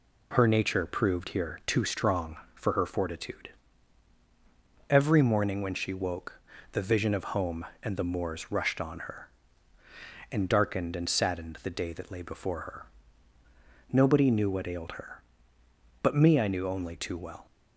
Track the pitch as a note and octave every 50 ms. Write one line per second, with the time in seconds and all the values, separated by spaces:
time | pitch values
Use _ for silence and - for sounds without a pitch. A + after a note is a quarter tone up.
0 | _ _ _ _ _ _ - - A#2+ A2+ A2 A2 G2+ - - G2+ E2 - - -
1 | - G2+ F2+ F2 F2 - - G2 E2+ E2 E2+ - - - - C3+ G#2+ - - -
2 | - G#2+ F#2+ F2 E2 D#2+ D#2 - - - _ - - G#2+ F#2+ G2 F2+ - - G#2+
3 | F#2+ E2+ F2 - - - - - - - - _ _ _ _ _ _ _ _ _
4 | _ _ _ _ _ _ _ _ _ - _ _ _ _ _ _ - _ C#3+ C#3+
5 | C#3 D3+ D#3+ D#3 C3+ A#2+ A2 G#2 G#2 G2+ G2 G2+ G2+ F#2+ F#2 - - - F#2+ F#2+
6 | F#2 F2+ F2 - - - - - _ - - - - - - A2 F#2+ F#2+ A2+ G#2
7 | G#2 G#2+ G2+ F#2+ - - - G#2 F#2+ F2 E2 E2 E2 - - - - A2+ G2 F#2
8 | F2+ F2+ F2 F2 F2 E2 D#2+ D#2+ - - G#2 G2 - - - - E2+ D#2+ E2 D#2+
9 | - - - - - _ _ _ _ _ _ _ _ _ _ _ _ - - -
10 | - - - - - - - G#2 F#2+ F2+ A2+ G#2 G#2+ - - F#2 F2 E2+ E2+ F2
11 | F2 - - - - F#2 F2+ E2+ E2+ E2 D#2+ - - F#2+ F2 - F2+ E2+ E2 E2
12 | - - F#2+ F2+ F2 - - - - G2 F2 D#2 - - - - - - - -
13 | _ - _ _ _ _ _ _ _ - _ - - - - - _ - - C3
14 | C3+ C3+ D3 C#3+ C#3 C3 A#2 G#2+ G#2 G2+ F#2+ F#2+ F2 F2 F2 F2 E2 - - -
15 | - - - - _ _ _ _ _ _ _ _ _ _ _ _ _ _ _ _
16 | - B2+ C3+ D3 D3+ E3 D#3+ C3+ G#2+ G2+ F#2+ F2+ F#2 F#2 F#2+ F#2+ F2 E2+ E2 -
17 | - - F2+ E2+ F2 D#2+ E2 - - _ _ _ _ _ _